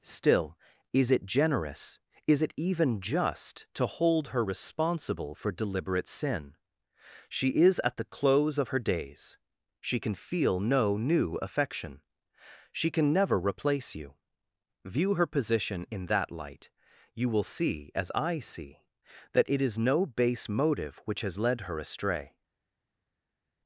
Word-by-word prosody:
Still, 80 +1 +4 0.4
is 130 0 +4
it 125 -7 +3
generous 120 - +1 0.3
is 150 0 +5
it 155 - -1
even 160 - 0
just 95 - 0
to - - 0
hold 165 -3 +1
her 120 -3 0
responsible 145 - -1
for 105 +6 -4
deliberate 95 -2 -3
sin? 70 -2 -1 0.7
She 130 0 0
is 180 +3 +6
at 120 0 0
the 115 - -4
close 145 +4 +2
of 135 - 0
her 130 - 0
days; 80 - -3 0.4
she 120 - -1
can 105 -3 -3
feel 120 - -1
no 110 -3 +2
new 145 +10 +1
affection; 85 - -3 0.7
she 165 - 0
can 155 -3 +2
never 190 - +3
replace 130 +9 -1
you. 75 -2 -12 0.7
View 165 - 0
her 175 -2 +3
position 115 - 0
in 95 -4 -6
that - - 0
light, 75 -4 -12 0.4
you 120 +2 -1
will 110 -3 +1
see 75 -5 -1
(as 95 -2 -1
I 165 0 -1
see) 75 - -1 0.5
that - - +4
it 140 -1 +1
is 125 -5 +1
no 135 +11 +3
base 120 - +1
motive 140 +8 -1
which 105 -2 -4
has 95 -3 -2
led 120 -1 -1
her 85 -3 -5
astray. 75 -1 -3
120 Hz, 145 wpm, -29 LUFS, 95-145 Hz, 0.7 s, is